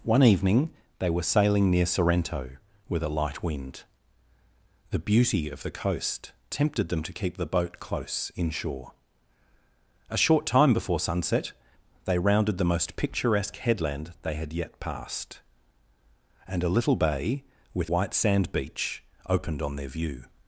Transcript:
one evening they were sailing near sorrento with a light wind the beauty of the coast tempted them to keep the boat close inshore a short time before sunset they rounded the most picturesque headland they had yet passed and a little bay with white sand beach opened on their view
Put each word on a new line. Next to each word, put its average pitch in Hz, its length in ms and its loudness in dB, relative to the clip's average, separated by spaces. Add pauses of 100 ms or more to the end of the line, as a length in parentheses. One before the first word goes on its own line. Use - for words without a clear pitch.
one 113 200 6
evening 104 480 6 (260)
they 90 140 0
were 85 100 0
sailing 101 480 4
near 90 160 4
sorrento 85 640 0 (400)
with 80 140 -2
a 78 60 -2
light 76 340 -2
wind 69 400 -6 (1040)
the 104 80 -2
beauty 104 500 2
of 71 140 -10
the - 80 -6
coast - 600 -4 (180)
tempted 123 400 -2
them 80 140 0
to - 100 -8
keep 92 240 -4
the 87 80 -2
boat 87 340 -2
close - 560 -6
inshore 80 580 -4 (1160)
a 107 80 -4
short - 300 2
time 135 260 4
before 90 260 0
sunset 87 520 -2 (540)
they 90 120 0
rounded 101 400 2
the 92 80 0
most 85 300 0
picturesque 110 640 -2
headland 80 560 -2 (100)
they 80 100 -4
had 78 200 -6
yet 82 260 -6
passed - 640 -8 (1040)
and 90 160 -2
a 87 120 2
little 120 200 2
bay 85 480 0 (320)
with 85 160 -2
white 87 240 0
sand 98 400 2
beach - 500 -6 (240)
opened 80 360 -2
on 71 120 -2
their 69 140 -6
view 71 360 -4 (240)